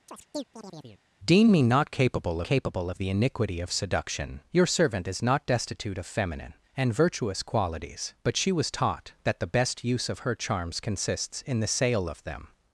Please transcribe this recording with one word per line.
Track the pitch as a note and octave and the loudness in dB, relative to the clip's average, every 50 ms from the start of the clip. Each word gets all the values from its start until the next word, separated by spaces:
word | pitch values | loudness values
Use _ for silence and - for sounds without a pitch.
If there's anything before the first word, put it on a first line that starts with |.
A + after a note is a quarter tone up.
| _ - - - - _ - D4 B3+ _ _ A3+ G#3 F#3+ E3+ D#3 - A#2 G2+ _ _ _ _ _ - | _ -20 -20 -20 -20 _ -10 -10 -10 _ _ -16 -16 -14 -16 -16 -16 -18 -20 _ _ _ _ _ 4
"Deem | - E3 G3+ A3+ A3+ | 6 8 8 10 8
me | G3 D#3+ | 8 8
not | C3 A2+ B2 C#3 D3+ - | 6 6 6 4 2 0
capable | - - C3 A#2+ - E2+ - F#2+ E2 E2 E2+ | 2 2 2 2 2 0 -2 -2 -2 -2 0
capable | - C#3+ C3 _ - - F#2+ F2 F2+ | 0 0 0 _ -2 -4 -2 -4 -4
of | F2+ | -4
the | - G2 F#2+ | -4 -2 0
iniquity | F#2+ G2+ A#2 C3+ _ - A2+ - F2+ E2 | 2 2 2 2 _ -2 -2 -2 -2 -6
of | F2 - | -6 -4
seduction. | - - G#2+ F#2 G2 E2+ - - - - D2+ B1+ C2 C2+ _ _ | -4 -4 -2 0 0 -2 -2 -2 -6 -6 -6 -8 -8 -14 _ _
Your | - E3+ F3+ | 2 4 4
servant | - - - E3+ C3+ A2+ G2 F2 | 4 4 2 2 2 2 -2 -4
is | F#2+ F#2 - | -4 -4 0
not | A#2+ A#2+ C3 D3 _ | 2 2 2 2 _
destitute | - B2+ A#2 - - A2+ - - G#2+ F#2+ F#2+ | 0 0 0 0 -6 -10 -8 -6 -6 -6 -6
of | F2 | -8
feminine | - - A#2 G2+ F2 D#2 C2+ A#1+ C2 - _ _ _ _ | -6 -2 -2 -2 -2 -4 -8 -10 -14 -16 _ _ _ _
and | - C3 B2 | 0 0 0
virtuous | G#2+ C#3 D#3+ F3 - - C3 G#2 F#2 - - | 4 4 4 2 2 -2 -4 -4 -4 -6 -6
qualities; | - - A2+ G2 E2+ E2 D#2 D#2 D2+ D#2 - - - _ _ _ | -2 0 0 0 0 -4 -6 -10 -12 -12 -12 -12 -12 _ _ _
but | - A2+ | -2 0
she | - - F#3+ | 0 0 0
was | F#3+ D#3+ C3 - | 2 0 0 -2
taught | - - C3+ A2 E2 - _ - _ _ | -2 -2 -2 -2 -2 -4 _ -20 _ _
that | _ A#2 G#2+ _ | _ -2 -2 _
the | G#2 F2+ - | -4 0 0
best | B2 B2+ - - - - | 0 0 0 -2 -4 -2
use | A#2+ B2 A#2+ - - | -2 -2 -2 -2 -6
of | G2 - | -6 -4
her | - B2+ A2+ | -4 -4 -4
charms | - - - A2 F#2 E2+ E2+ - - | -4 -2 -2 -2 -2 -2 -4 -8 -6
consists | - G2 G2 - - - F#2 - - - - - | -4 -4 -4 -4 -2 -4 -2 -4 -4 -8 -10 -12
in | - - C3 A2+ | -6 -4 -2 -2
the | A2 | 0
sale | - - - C3+ B2 A#2+ G#2 F2+ E2 | 0 0 0 0 2 2 0 -2 -4
of | D2 - _ | -6 -8 _
them. | E2 D2 - - - _ _ _ _ | -12 -10 -10 -14 -20 _ _ _ _